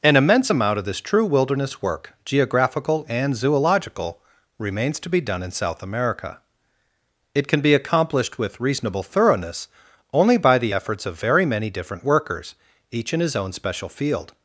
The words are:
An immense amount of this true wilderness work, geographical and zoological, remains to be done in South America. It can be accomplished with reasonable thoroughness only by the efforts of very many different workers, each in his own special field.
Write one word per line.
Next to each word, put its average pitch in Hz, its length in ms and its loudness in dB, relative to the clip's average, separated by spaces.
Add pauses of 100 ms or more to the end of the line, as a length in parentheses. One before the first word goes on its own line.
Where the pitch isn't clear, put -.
An 151 120 6
immense 196 360 4
amount 107 300 2
of 95 60 -6
this 98 160 -4
true 220 240 0
wilderness 139 580 0
work, 85 320 -6 (100)
geographical 135 840 0
and 127 260 -2
zoological, 139 880 0 (360)
remains 110 440 -4
to - 80 -14
be 175 120 0
done 95 220 -4
in 90 80 -8
South 87 320 -6
America. 107 560 -6 (960)
It 143 140 0
can 147 120 2
be 147 140 6
accomplished 147 640 0
with 107 220 -4
reasonable 117 420 -2
thoroughness 113 640 0 (460)
only 214 240 4
by 131 200 6
the 113 160 0
efforts 98 360 -4
of 87 120 -8
very 156 280 2
many 110 240 -2
different 92 340 -10
workers, 127 520 -2 (340)
each 120 240 -4
in 165 60 0
his 170 160 -2
own 95 180 -4
special 92 340 -6
field. 127 460 -4 (100)